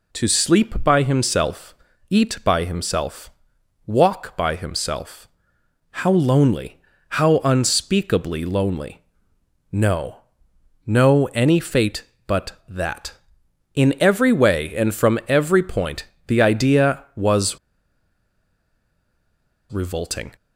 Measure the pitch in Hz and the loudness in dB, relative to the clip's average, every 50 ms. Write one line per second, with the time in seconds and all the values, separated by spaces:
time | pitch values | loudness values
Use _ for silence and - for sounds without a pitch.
0 | _ _ _ - 120 107 - - - - 165 208 220 - - - - 151 143 143 | _ _ _ -4 -2 -2 0 -2 2 2 2 2 2 0 -4 -2 0 2 2 2
1 | 139 131 135 131 123 - - 92 80 73 - - - - - _ _ _ _ _ | 2 0 0 -2 -2 -2 -2 -2 -2 -2 -6 -10 -20 -20 -20 _ _ _ _ _
2 | _ _ 185 214 220 220 - - - - 180 82 85 87 85 87 - - - 82 | _ _ 0 0 0 0 -4 -4 0 0 0 0 0 -4 -6 -6 -6 -4 -4 -4
3 | 73 69 - - - - _ _ _ _ _ _ _ _ _ _ _ - 107 123 | -4 -6 -10 -16 -20 -20 _ _ _ _ _ _ _ _ _ _ _ -4 2 2
4 | 165 190 196 - - - _ - 87 80 78 78 - 76 - - - - 76 64 | 2 2 2 -6 -18 -14 _ -4 -4 -4 -4 -4 -8 -8 -8 -8 -6 -6 -6 -8
5 | - - - - - _ _ _ _ _ _ _ _ _ _ _ _ _ - - | -10 -14 -18 -20 -20 _ _ _ _ _ _ _ _ _ _ _ _ _ -14 -4
6 | - 180 190 180 143 127 127 143 143 131 98 69 65 65 - _ _ _ _ _ | 0 2 2 2 2 4 4 4 4 4 2 -2 -8 -12 -16 _ _ _ _ _
7 | _ _ - - 151 160 156 147 - 135 131 127 123 - - - - _ 190 202 | _ _ -4 0 2 2 2 2 2 0 0 2 0 0 -2 -2 -2 _ -2 -2
8 | 196 - 107 90 82 85 82 78 82 90 92 101 98 98 92 78 73 - - _ | 0 0 -2 -2 -2 -4 -6 -6 -4 -4 -2 -2 -2 -2 -4 -6 -8 -12 -14 _
9 | _ _ _ _ _ _ _ _ _ _ _ _ _ _ - 101 110 104 92 80 | _ _ _ _ _ _ _ _ _ _ _ _ _ _ -2 0 0 0 0 -2
10 | 69 60 - - _ _ _ _ _ _ _ _ _ _ _ _ _ 110 107 120 | -6 -10 -12 -18 _ _ _ _ _ _ _ _ _ _ _ _ _ 0 2 4
11 | 127 135 139 143 135 - - 117 120 143 165 170 - - - 135 110 104 - - | 6 6 6 4 2 0 0 0 2 4 2 2 0 0 0 0 0 0 -4 -8
12 | - _ _ _ _ - 101 92 - - - _ _ - 95 90 87 82 - - | -16 _ _ _ _ -2 -2 -2 -2 -6 -20 _ _ -14 -8 -6 -6 -6 -6 -10
13 | - - - _ _ _ _ _ _ _ _ _ _ _ _ 139 135 135 139 - | -16 -20 -20 _ _ _ _ _ _ _ _ _ _ _ _ 2 2 2 2 2
14 | 160 190 202 202 254 254 233 156 123 107 87 78 78 80 - 92 113 110 104 - | 2 2 2 2 2 2 4 4 4 4 4 2 -4 -6 -4 -2 -2 -2 0 0
15 | - 113 113 110 - - 135 147 151 156 185 185 180 - - 101 90 78 71 - | 0 2 2 0 -2 0 0 0 2 2 0 0 0 0 -6 -6 -4 -4 -8 -10
16 | - _ _ _ _ - 113 117 113 107 110 110 127 135 139 143 139 139 135 - | -14 _ _ _ _ -2 0 2 2 2 2 2 2 2 2 2 2 0 -2 -6
17 | - _ _ 101 98 104 104 104 98 95 - - _ _ _ _ _ _ _ _ | -12 _ _ -4 0 0 0 2 0 -2 -6 -10 _ _ _ _ _ _ _ _
18 | _ _ _ _ _ _ _ _ _ _ _ _ _ _ _ _ _ _ _ _ | _ _ _ _ _ _ _ _ _ _ _ _ _ _ _ _ _ _ _ _
19 | _ _ _ _ _ _ _ _ _ _ _ _ _ _ 104 95 92 87 90 82 | _ _ _ _ _ _ _ _ _ _ _ _ _ _ -6 -6 -6 -4 -6 -8
20 | 85 - - - 55 - - _ _ _ _ | -8 -8 -10 -12 -12 -14 -18 _ _ _ _